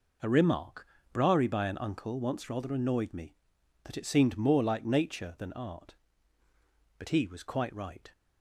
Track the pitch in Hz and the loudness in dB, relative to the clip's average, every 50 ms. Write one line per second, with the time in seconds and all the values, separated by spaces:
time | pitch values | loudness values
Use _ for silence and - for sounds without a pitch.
0 | _ _ _ _ - 110 120 147 175 170 117 73 - - - - - _ _ _ | _ _ _ _ -2 4 4 6 6 6 2 0 -4 -12 -18 -20 -20 _ _ _
1 | _ _ _ 120 135 175 185 160 127 107 110 104 101 98 95 - 120 107 95 - | _ _ _ 2 4 4 6 4 4 2 0 0 0 -2 -2 -4 -6 -6 -8 -8
2 | - 110 117 131 120 123 - - - - 117 127 127 131 139 131 123 127 127 120 | -8 -6 -4 -2 -2 -2 -4 -4 -6 -6 -6 -6 -4 -4 -2 -2 0 0 0 0
3 | 110 - - 87 80 78 _ _ _ _ _ _ _ _ _ _ _ - - - | -2 -4 -6 -10 -10 -12 _ _ _ _ _ _ _ _ _ _ _ -12 -12 -10
4 | - - - 147 135 120 101 104 110 131 151 143 113 110 113 110 - 113 123 143 | -10 2 4 6 6 6 4 2 4 4 4 6 4 2 0 -2 0 2 2 2
5 | 165 165 - - 95 87 85 - 101 90 - 123 127 104 85 - - - - _ | 2 0 -6 -10 -10 -10 -10 -10 -10 -10 -8 -10 -10 -10 -12 -14 -16 -20 -20 _
6 | _ _ _ _ _ _ _ _ _ _ _ _ _ _ _ _ _ _ _ _ | _ _ _ _ _ _ _ _ _ _ _ _ _ _ _ _ _ _ _ _
7 | 95 - 156 165 117 87 90 85 - - - 135 123 110 - 104 98 90 85 - | -6 0 0 0 0 0 -6 -14 -14 -6 -4 -4 -4 -4 -6 -10 -10 -10 -10 -16
8 | _ - _ _ _ _ _ _ | _ -20 _ _ _ _ _ _